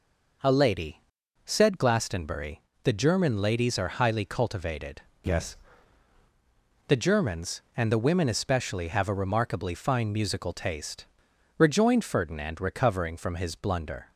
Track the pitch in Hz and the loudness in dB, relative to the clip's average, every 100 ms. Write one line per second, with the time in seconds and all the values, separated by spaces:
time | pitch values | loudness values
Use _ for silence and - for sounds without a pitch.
0 | _ _ _ _ 135 135 139 92 78 - | _ _ _ _ 2 4 4 2 -6 -10
1 | _ _ _ _ - - 214 190 131 113 | _ _ _ _ -8 4 4 6 2 2
2 | - 92 80 71 76 - _ _ - 104 | 0 -6 -6 -6 -8 -12 _ _ -2 2
3 | 139 190 165 104 104 117 120 117 90 - | 2 4 2 2 0 2 0 -2 -4 0
4 | 123 110 101 - 113 92 82 76 71 69 | 0 0 -2 -2 -2 -2 -6 -6 -10 -14
5 | _ _ 95 85 - - - - _ _ | _ _ -2 -2 -2 -14 -20 -20 _ _
6 | _ _ _ _ _ _ _ _ - 135 | _ _ _ _ _ _ _ _ 0 2
7 | 165 208 139 85 85 - _ - 110 113 | 4 2 0 -4 -8 -10 _ -2 0 2
8 | 123 180 139 107 - 131 - 95 82 101 | 2 2 2 -2 0 -2 -2 -6 -2 0
9 | 95 98 95 107 120 92 95 85 - 127 | 0 -2 0 0 0 -2 -4 -4 -2 0
10 | 107 107 101 - 90 - 101 78 - - | 0 -2 -2 -2 -6 -4 -6 -6 -10 -14
11 | - _ _ _ _ - 160 165 226 247 | -18 _ _ _ _ 2 4 6 4 4
12 | - 117 78 80 76 82 92 - 123 92 | 0 -4 -2 -6 -6 -4 -6 2 0 2
13 | 82 82 92 87 87 - 104 87 78 62 | -4 -4 -6 -4 -6 -4 -2 -2 -4 -10
14 | - | -12